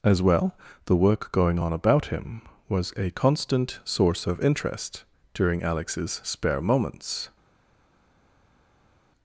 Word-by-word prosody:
As 100 -3 +5
well, 180 - +3 0.3
the 90 - +4
work 100 +4 +3
going 85 -2 +3
on 85 -1 -1
about 145 - +3
him 115 -2 -7 0.3
was 95 -2 -1
a 95 -2 -2
constant 130 - +1
source 90 -4 +1
of 90 0 -2
interest 145 +1 -1 0.3
during 85 -2 0
Alex's 85 -1 -3
spare - - -2
moments. - - -1
95 Hz, 115 wpm, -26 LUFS, 85-125 Hz, 0.3 s, As